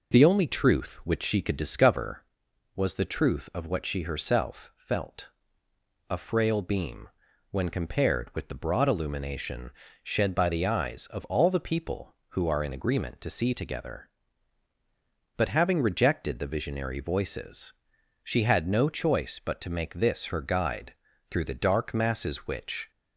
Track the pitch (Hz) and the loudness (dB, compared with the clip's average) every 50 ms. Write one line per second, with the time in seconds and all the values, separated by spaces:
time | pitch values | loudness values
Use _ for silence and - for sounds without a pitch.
0 | _ _ - 123 135 170 196 208 175 - - - - 131 85 67 - - - - | _ _ 8 8 8 8 8 4 2 0 -2 2 4 4 4 4 0 -6 -16 -10
1 | - 85 82 - - - - 98 - - 73 71 76 - - - 135 127 - 62 | -2 -2 -2 -2 0 -2 0 0 0 -2 -2 0 0 0 4 6 6 6 6 2
2 | 55 52 52 - _ _ _ _ _ _ _ _ _ _ _ - 95 95 - - | -6 -8 -10 -14 _ _ _ _ _ _ _ _ _ _ _ -2 -2 0 0 -2
3 | 98 - - - 165 131 82 71 - - - 87 80 80 90 - - - - 95 | -2 -2 0 2 2 2 2 0 -4 -8 -10 -8 -4 -4 -4 -4 -4 -4 -4 -4
4 | 82 82 78 76 - - 120 113 67 58 - - - - _ _ - - 120 92 | -4 -2 0 2 4 4 4 2 0 -2 -8 -16 -20 -20 _ _ -6 -4 -4 -4
5 | - - _ - - - _ _ _ _ _ _ _ _ _ _ _ _ _ _ | -4 -8 _ -16 -16 -16 _ _ _ _ _ _ _ _ _ _ _ _ _ _
6 | _ _ 95 87 - - 113 113 110 110 110 107 92 - 101 98 87 64 57 52 | _ _ -6 -6 -4 -2 0 2 2 2 2 0 0 0 0 0 0 -4 -8 -12
7 | 52 - _ _ _ _ _ _ _ _ - 98 92 85 - 90 85 - - 143 | -16 -18 _ _ _ _ _ _ _ _ -2 -2 -2 0 -2 -2 -4 -2 0 2
8 | 139 104 69 60 60 - - 80 - _ 71 - - 80 87 110 139 143 110 80 | 2 2 2 0 -4 -6 -8 -10 -8 _ -12 -6 -2 -2 0 2 2 2 2 0
9 | 80 73 71 71 69 71 69 69 - - 69 62 62 64 - - - - - _ | 0 -4 -4 -4 -4 -6 -6 -6 -6 -8 -8 -8 -10 -14 -16 -18 -20 -20 -20 _
10 | _ - - - 101 98 90 92 90 87 82 82 87 101 113 98 69 62 - - | _ -4 0 0 0 2 2 2 2 2 2 0 0 0 0 0 -2 -4 -4 -6
11 | - - - 107 - - 92 107 156 185 185 170 - - 165 165 165 - - - | -8 -6 -6 -10 -8 -2 2 2 4 4 2 0 -2 -2 -4 -4 -2 -4 -8 -8
12 | - - _ _ _ _ - 95 87 82 76 73 76 71 65 69 - 107 139 127 | -8 -18 _ _ _ _ -2 -2 0 2 2 0 0 -2 -4 -2 -2 0 0 0
13 | 76 60 - _ - 82 - - 120 123 123 - 92 - 67 60 - 64 55 52 | -2 -4 -8 _ -2 0 0 2 2 0 -2 -2 -4 -6 -6 -8 -6 -10 -12 -12
14 | - _ _ _ _ _ _ _ _ _ _ _ _ _ _ _ _ _ _ _ | -16 _ _ _ _ _ _ _ _ _ _ _ _ _ _ _ _ _ _ _
15 | _ _ _ _ _ _ _ - 113 - 101 151 170 180 185 165 127 107 90 - | _ _ _ _ _ _ _ -2 -2 2 2 2 2 2 2 2 2 2 2 4
16 | 120 135 156 - - - 67 - 73 69 78 78 - 76 71 69 67 65 65 69 | 2 2 2 0 -4 -6 -4 -4 -6 -4 -4 -4 -4 -4 -6 -6 -4 -4 -6 -6
17 | 69 78 87 98 98 - - - - - - - - - _ _ _ _ _ _ | -4 -2 0 0 0 -2 -4 -6 -6 -8 -8 -8 -8 -8 _ _ _ _ _ _
18 | _ _ _ _ _ - - 123 104 117 117 90 80 87 101 113 135 156 - - | _ _ _ _ _ -2 0 2 4 4 4 2 2 2 2 2 2 0 -2 -2
19 | - 160 135 85 67 - - - _ - 73 - - 87 85 85 82 - - 85 | 0 2 2 2 0 -2 -4 -4 _ -6 -6 -4 -4 -4 -4 -4 -4 -6 -2 0
20 | 107 117 - - - - - 80 69 - 92 92 87 73 57 - - - - _ | 0 0 2 0 -2 -2 -2 -4 -2 0 0 0 0 -2 -4 -6 -10 -16 -20 _
21 | _ _ _ _ _ _ - 90 78 - 67 - - 92 95 110 - - - 113 | _ _ _ _ _ _ -2 -2 -2 -2 -4 0 2 2 2 2 0 -2 -2 0
22 | 113 113 110 - - 82 69 - - - 69 58 - - - - - _ _ _ | 0 2 0 0 0 -2 -4 -4 -6 -6 -8 -8 -6 -8 -8 -8 -10 _ _ _
23 | _ _ _ | _ _ _